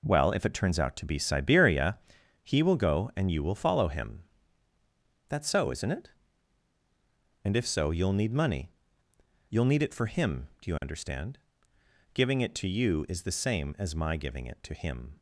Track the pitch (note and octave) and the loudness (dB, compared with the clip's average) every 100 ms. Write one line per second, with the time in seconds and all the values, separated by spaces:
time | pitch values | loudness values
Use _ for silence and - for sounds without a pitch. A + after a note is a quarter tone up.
0 | D3 F2 D2 G#2 B2 - F#2+ E2+ C2+ - | 4 4 4 2 -2 0 0 2 -2 -4
1 | D2+ D2 - C#2+ C#2 E3 D3 C#2+ D2+ G#2 | -6 -4 0 0 4 6 6 4 0 -2
2 | _ - _ _ - C#3 E3+ F3 F2+ D2+ | _ -20 _ _ -2 2 2 2 2 2
3 | G#2+ - F#2 D#2+ D2+ G#2+ E3 F3 F2+ C#2 | -2 -2 0 0 0 0 0 0 0 -2
4 | G#1+ A1+ - _ _ _ _ _ _ _ | -8 -12 -20 _ _ _ _ _ _ _
5 | _ _ _ D3 D3+ G3+ D3 - G2+ G#3+ | _ _ _ -6 0 0 0 -2 -2 -4
6 | - _ _ _ _ _ _ _ _ _ | -8 _ _ _ _ _ _ _ _ _
7 | _ _ _ _ G2 A2 A#2+ - D2+ E2 | _ _ _ _ 0 0 0 0 0 2
8 | F#2 G2 A2 B2+ D#3 C#2 - _ _ _ | 2 2 0 0 0 -2 -6 _ _ _
9 | _ _ _ _ _ A2 B2 C#3+ D3+ - | _ _ _ _ _ 2 4 2 0 -2
10 | A2+ - B2+ C2 C#2 _ - E2 - D2+ | -4 0 0 -2 -8 _ -6 -4 -4 -8
11 | - C2+ F#2+ C#3 _ _ _ _ _ _ | -8 -8 -8 -12 _ _ _ _ _ _
12 | _ - B2+ C3+ A#2+ - G2 G2 A#2+ D#2 | _ 0 2 2 0 -2 -2 0 2 2
13 | D2+ F2 - - C3 G2+ C#2+ D2 F#2+ D#2+ | -2 -6 -4 -4 -2 -2 -4 -6 -6 -2
14 | D#2+ D#2+ C#2 C2+ A#1+ - - D2+ E2 B1 | -2 -2 -4 -8 -10 -12 -12 -8 -6 -8
15 | B1+ D2+ | -12 -16